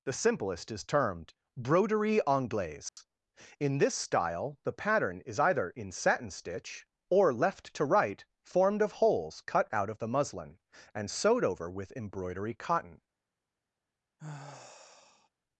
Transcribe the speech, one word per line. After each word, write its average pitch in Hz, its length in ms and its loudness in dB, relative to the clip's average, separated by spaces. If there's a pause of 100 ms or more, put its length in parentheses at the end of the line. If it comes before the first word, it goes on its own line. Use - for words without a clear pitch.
The 135 140 -4
simplest 117 540 -2
is 107 120 -8
termed 101 520 -2 (200)
Broderie 208 680 2
Anglaise. 110 800 -2 (540)
In 139 180 0
this 202 160 4
style, 95 680 -2
the 123 100 -2
pattern 135 540 -2
is 110 120 -4
either 143 300 2
in 98 220 -10
satin 123 400 0
stitch, - 560 -10 (240)
or 180 200 6
left 139 440 0
to 156 100 0
right, 139 400 2 (160)
formed 196 400 2
of 208 120 0
holes 151 520 2
cut - 260 2
out 104 200 0
of 104 80 -10
the 113 100 -4
muslin, 92 480 -4 (380)
and 104 160 -4
sewed 220 340 2
over 87 240 -2
with 95 260 -8
embroidery 101 600 -6
cotton. 135 460 -4 (2500)